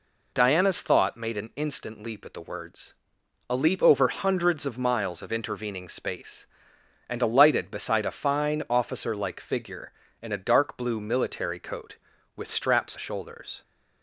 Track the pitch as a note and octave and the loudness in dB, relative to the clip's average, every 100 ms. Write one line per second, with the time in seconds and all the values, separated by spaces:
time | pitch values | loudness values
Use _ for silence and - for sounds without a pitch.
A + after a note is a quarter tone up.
0 | _ _ _ - B2 D#3 G3 F3+ - C3 | _ _ _ 2 4 6 2 0 2 4
1 | G2 - A2+ G#2 A2 - D3+ - A2 A2 | 4 -2 -4 -4 -6 -4 -4 -4 -8 -8
2 | A2 G#2+ - F2 E2 F2 E2+ - - _ | -8 -8 -10 -12 -8 -8 -10 -14 -18 _
3 | _ _ _ _ _ B2+ D#3 F#3 E3 C#3 | _ _ _ _ _ 0 2 6 6 8
4 | C3 - G3 F#3+ F3 D3+ C#3 A#2 B2+ A#2+ | 4 2 0 2 2 0 -4 -2 0 0
5 | G2 F2 F#2+ A2+ A2+ G2 G#2+ F#2+ F2+ - | -2 -4 -4 -4 -4 -4 -4 -6 -10 -8
6 | G2+ F#2 - - - _ _ _ _ _ | -6 -8 -10 -16 -16 _ _ _ _ _
7 | - A#2+ A#2 A#2+ D#3 A#2+ F#2 G2+ - A2+ | -8 -2 2 6 6 6 -2 -6 0 0
8 | G2+ - C#3 C#3+ D3 D3+ - B2 A#2+ B2+ | 0 -2 -2 0 0 -2 0 0 0 -4
9 | B2 G#2 G2 - - B2+ A2+ F#2 - _ | -4 -2 -4 -4 -4 -4 -4 -12 -12 _
10 | _ _ A#2 G2+ F#2+ B2 C#3+ - B2 A2+ | _ _ -6 -4 4 4 4 -4 -2 -2
11 | G#2 B2+ A2+ - F2+ F2 - F2+ - - | -2 -2 -2 -2 -4 -4 -8 -10 -10 -20
12 | _ _ _ - G2 - C3 A#2+ - - | _ _ _ -12 -6 -2 2 2 0 -10
13 | - G2+ E2 - - - _ _ _ _ | -6 -6 -8 -14 -14 -14 _ _ _ _